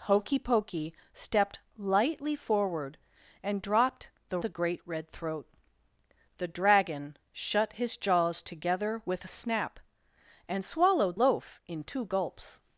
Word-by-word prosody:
Hokey 205 Hz, +7 st, +3 dB
Pokey 195 Hz, -11 st, 0 dB, 0.2 s
stepped 200 Hz, -2 st, +1 dB, 0.2 s
lightly 235 Hz, +10 st, +2 dB
forward, 190 Hz, -, -1 dB, 0.5 s
and 200 Hz, 0 st, -1 dB
dropped 220 Hz, +6 st, +2 dB, 0.2 s
the 180 Hz, -, -1 dB
the 225 Hz, -, -2 dB
great 175 Hz, -2 st, -2 dB
red 160 Hz, -2 st, -6 dB
throat. 155 Hz, -5 st, -6 dB, 0.9 s
The 180 Hz, -, -3 dB
Dragon 170 Hz, -6 st, +4 dB, 0.2 s
shut 215 Hz, +1 st, +1 dB
his 240 Hz, +1 st, -2 dB
jaws 170 Hz, -3 st, +2 dB
together 185 Hz, +7 st, -2 dB
with 185 Hz, +1 st, -3 dB
a -, -, -8 dB
snap, 225 Hz, +3 st, -1 dB, 0.7 s
and 190 Hz, +1 st, -3 dB
swallowed 325 Hz, -, +3 dB
loaf 255 Hz, +7 st, +2 dB
in 160 Hz, -3 st, -7 dB
two 250 Hz, -, -4 dB
gulps. 190 Hz, -2 st, -4 dB
195 Hz, 125 wpm, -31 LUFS, 170-220 Hz, 0.9 s, Dragon